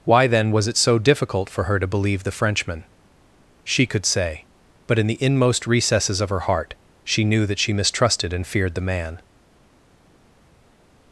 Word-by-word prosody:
Why, 120 +3 +5
then, 110 -3 +2
was 110 0 +1
it 120 - -3
so 120 -3 +5
difficult 115 -6 +1
for 100 - -4
her 100 +1 0
to 95 - -2
believe 100 0 -2
the 100 - -4
Frenchman? 100 -6 -3 0.8
She 130 - +2
could 110 -5 -4
say, 85 -6 -1 0.4
but 120 - +1
in 110 -1 +2
the 115 +3 -4
inmost 130 -3 +2
recesses 110 -4 +2
of 105 - -2
her 95 -3 -3
heart - - -3 0.3
she 110 - 0
knew 110 0 +2
that 100 -1 -4
she 110 - +1
mistrusted 100 -3 +1
and 90 +1 -5
feared 95 0 -3
the 95 - -5
man. 90 -2 -6
105 Hz, 175 wpm, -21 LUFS, 95-115 Hz, 0.8 s, Why